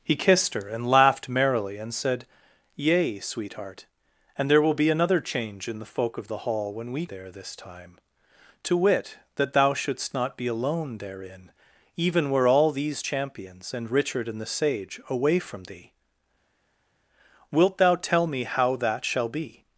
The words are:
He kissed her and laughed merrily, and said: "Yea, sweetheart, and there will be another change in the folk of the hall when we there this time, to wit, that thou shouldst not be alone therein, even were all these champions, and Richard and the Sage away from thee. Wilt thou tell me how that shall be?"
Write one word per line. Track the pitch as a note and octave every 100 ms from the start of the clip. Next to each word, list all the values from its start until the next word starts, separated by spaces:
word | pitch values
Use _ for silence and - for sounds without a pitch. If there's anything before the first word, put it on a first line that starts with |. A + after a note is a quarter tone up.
He | -
kissed | D3+ - F#3 -
her | A2 G2+
and | A2+ A#2+
laughed | C3 C3+ C3 -
merrily, | B2+ C3+ B2 G2 G2+
and | A2
said: | A#2 C3+ B2 - _ _ _ _
"Yea, | - D3 F3 D3+ G2+
sweetheart, | - - G2+ - G2 F#2+ - _ _ _ _
and | - C#3
there | D3+
will | D#3
be | D3+ D#3
another | D#3+ E3+ F3+
change | - C3 A2 G2+ A#2
in | G#2+
the |
folk | G#2+ - A#2+ -
of | G2+
the | G#2+
hall | B2+ A2 G#2
when | G#2 A#2+
we | C3
there | E3+ F#2+ F#2
this | F#2+ F#2+ -
time, | - F2 F2+ F2 _ _ _ _ _ _
to | - F3
wit, | F#3+ D3+ - - _
that | - C3+
thou | C#3 C#3
shouldst | C#3 - B2 -
not | C3+ B2+ -
be | B2
alone | A2+ C3 E3 D3+ A2
therein, | G2+ F#2+ F#2+ F#2 F2+ _ _ _ _ -
even | E3+ E3+ C#3+
were | C3+ B2+
all | C3+ D#3
these | C#3 D3 C#3+
champions, | - C#3 C#3 - F#2 F#2 -
and | B2 A2+
Richard | C3 C#3+ B2+ A2+
and | A2
the | G#2+
Sage | - D3+ A#2 F#2 - -
away | C3 C#3+ F3+
from | - G2
thee. | F#2 F#2 - _ _ _ _ _ _ _ _ _ _ _ _ _ _ _ _
Wilt | D3 F#3 -
thou | F#3
tell | F3 - E3+ E3+
me | C3+
how | A#2 - B2+
that | B2+ A#2 A2+
shall | - C3 A#2
be?" | C#3 C3+ - _